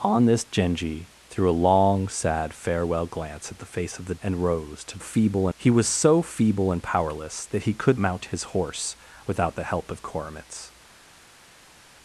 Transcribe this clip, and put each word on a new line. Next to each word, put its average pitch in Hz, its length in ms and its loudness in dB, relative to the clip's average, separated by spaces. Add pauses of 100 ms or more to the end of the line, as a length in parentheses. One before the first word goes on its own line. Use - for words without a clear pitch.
On 113 220 4
this 117 200 4
Genji 85 680 -2 (160)
threw 95 200 2
a 87 40 4
long 95 540 4
sad 80 460 -4
farewell 85 520 -2
glance 76 460 -10
at - 80 -16
the - 60 -14
face - 340 -8
of 90 60 -14
the 90 180 -4
and 92 200 -2
rose 78 420 -2
to - 140 -14
feeble. 101 580 2
He - 140 4
was 117 180 4
so 160 340 4
feeble 98 500 2
and 85 100 -2
powerless 78 640 -4
that - 180 -4
he 107 100 0
could 131 240 2
mount 92 280 -2
his - 180 -6
horse - 520 -4 (300)
without 87 300 0
the 85 80 -6
help - 260 -4
of 87 120 -10
Koremitz. - 720 -12 (1300)